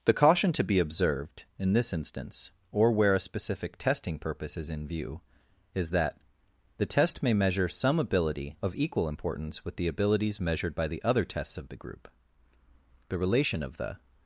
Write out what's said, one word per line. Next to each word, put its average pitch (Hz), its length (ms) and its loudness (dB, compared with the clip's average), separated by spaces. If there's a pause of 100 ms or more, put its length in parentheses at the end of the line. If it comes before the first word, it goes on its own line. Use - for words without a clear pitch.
The 113 80 6
caution 175 400 4
to - 100 0
be 92 160 4
observed 78 640 0 (140)
in 95 140 2
this 120 200 2
instance, - 580 -6 (200)
or 110 200 4
where 104 220 6
a 95 60 4
specific - 580 -4
testing 95 400 -2
purpose 76 400 -6
is 80 140 -6
in 76 160 -4
view, 76 340 -6 (540)
is 85 160 0
that 85 280 0 (580)
the 104 100 0
test - 340 2
may 123 120 2
measure 95 340 2
some 143 320 0
ability 80 640 0
of 95 120 -2
equal 117 320 0
importance 78 560 -6
with - 120 -8
the 87 120 0
abilities 104 520 0
measured 85 340 -2
by 80 140 -2
the 78 160 -6
other 117 200 2
tests - 340 -6
of 67 120 -12
the 69 60 -12
group. - 320 -14 (1000)
The 92 100 -4
relation 95 420 0
of 65 160 -8
the - 220 -6 (260)